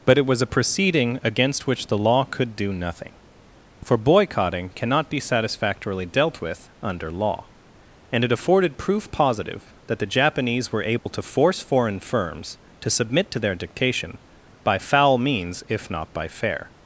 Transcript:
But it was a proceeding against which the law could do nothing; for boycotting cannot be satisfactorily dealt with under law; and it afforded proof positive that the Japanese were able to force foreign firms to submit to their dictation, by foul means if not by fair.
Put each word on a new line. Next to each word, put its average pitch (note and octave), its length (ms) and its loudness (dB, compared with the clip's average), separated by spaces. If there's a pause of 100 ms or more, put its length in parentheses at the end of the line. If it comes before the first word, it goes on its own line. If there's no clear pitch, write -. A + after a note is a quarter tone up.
But C3 140 6
it C#3+ 80 4
was B2+ 160 2
a B2+ 60 0
proceeding C3 760 2
against B2 440 0
which B2+ 200 -2
the G#2+ 100 0
law A#2 260 4
could A#2+ 320 -4
do G2+ 180 -4
nothing; F2 400 -6 (720)
for B2 140 2
boycotting G#2+ 720 2
cannot C3+ 400 -2
be D3 80 -4
satisfactorily G#2 880 -2
dealt D3 340 0
with - 300 -10 (100)
under E2+ 300 -6
law; G2 380 -4 (600)
and A#2+ 120 2
it B2 80 0
afforded F3 480 2
proof G#3 320 -2
positive G#2+ 640 -2 (100)
that A2+ 140 -4
the G#2 120 -4
Japanese B2+ 600 0
were A2 100 -2
able A2 280 -2
to - 120 -8
force D#3+ 400 2
foreign A#2 380 0
firms E2 580 -4 (220)
to - 100 -6
submit B2 400 0
to B2 100 -6
their G#2+ 140 0
dictation, - 640 -4 (460)
by G2 160 2
foul C#3+ 400 4
means G#2 500 -2
if - 220 -4
not D#2+ 220 -6
by D#2+ 140 -4
fair. - 440 -6 (140)